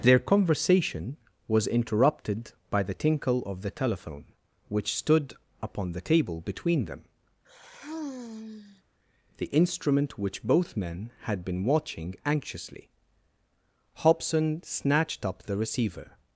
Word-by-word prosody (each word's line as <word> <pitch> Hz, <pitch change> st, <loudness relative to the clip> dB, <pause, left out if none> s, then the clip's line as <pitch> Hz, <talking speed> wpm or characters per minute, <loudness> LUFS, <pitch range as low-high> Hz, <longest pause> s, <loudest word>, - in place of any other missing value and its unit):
Their 125 Hz, +1 st, +9 dB
conversation 160 Hz, -, +3 dB, 0.3 s
was 110 Hz, -1 st, +3 dB
interrupted 115 Hz, -1 st, +1 dB, 0.2 s
by 100 Hz, -, +3 dB
the 95 Hz, -, -4 dB
tinkle 140 Hz, -5 st, +1 dB
of 95 Hz, -1 st, -8 dB
the 100 Hz, -, -3 dB
telephone 90 Hz, -, -4 dB, 0.4 s
which 105 Hz, 0 st, -1 dB
stood 150 Hz, +5 st, +3 dB, 0.3 s
upon 95 Hz, -3 st, -5 dB
the 90 Hz, -, -6 dB
table 150 Hz, -, +2 dB
between 170 Hz, -, -1 dB
them, -, -, -11 dB, 2.3 s
the -, -, -4 dB
instrument 145 Hz, -4 st, +2 dB
which 100 Hz, -1 st, -4 dB
both 170 Hz, -8 st, +2 dB
men 95 Hz, +4 st, -5 dB
had 100 Hz, -5 st, -3 dB
been 90 Hz, +2 st, -3 dB
watching 130 Hz, -, -1 dB
anxiously. 145 Hz, -1 st, -4 dB, 1.1 s
Hobson 160 Hz, 0 st, +2 dB
snatched 150 Hz, -5 st, 0 dB
up 95 Hz, -, -5 dB
the 100 Hz, -1 st, -4 dB
receiver. 110 Hz, -4 st, -2 dB
120 Hz, 115 wpm, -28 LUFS, 100-155 Hz, 2.3 s, Their